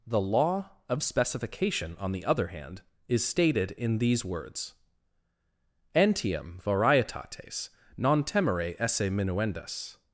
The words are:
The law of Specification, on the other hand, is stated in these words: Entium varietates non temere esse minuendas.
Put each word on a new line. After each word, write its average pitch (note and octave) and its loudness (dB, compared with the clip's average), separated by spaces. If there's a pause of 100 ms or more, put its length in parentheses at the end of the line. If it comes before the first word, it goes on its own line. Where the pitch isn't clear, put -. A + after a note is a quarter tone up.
The A2 4
law D3+ 2 (180)
of B2+ 0
Specification, - -2
on F#2+ -2
the F#2 -4
other G2 2
hand, D#2+ -12 (260)
is A#2 2
stated C3+ 2
in A2+ -2
these A#2+ 2
words: F2 -8 (1200)
Entium F#2 2
varietates - 0 (280)
non C#3+ 4
temere F2+ 0
esse G#2+ 0
minuendas. G2 -4 (160)